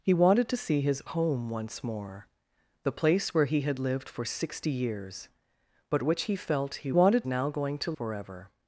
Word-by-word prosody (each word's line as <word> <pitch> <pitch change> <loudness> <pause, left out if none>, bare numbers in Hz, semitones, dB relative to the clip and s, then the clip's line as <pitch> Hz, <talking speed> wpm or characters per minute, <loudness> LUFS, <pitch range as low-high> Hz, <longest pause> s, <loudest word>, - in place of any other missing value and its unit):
He 185 - +5
wanted 195 +7 +6
to 250 - 0
see 155 -11 0
his 140 0 0
home 150 -8 -1
once 110 0 -6
more, 105 -4 -7 0.6
the - - +1
place 170 +3 +2
where 155 -2 +6
he 150 +1 +1
had 140 -1 -2
lived 130 0 -2
for 120 - -6
sixty 155 +5 -3
years, 105 -7 -5 0.6
but - - +2
which 165 +5 +1
he 210 - -1
felt 140 -5 -3
he - - -1
wanted 195 +7 +6
now 130 +2 0
going 145 0 -3
to 170 - -2
forever. 100 - -7
140 Hz, 185 wpm, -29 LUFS, 115-165 Hz, 0.6 s, wanted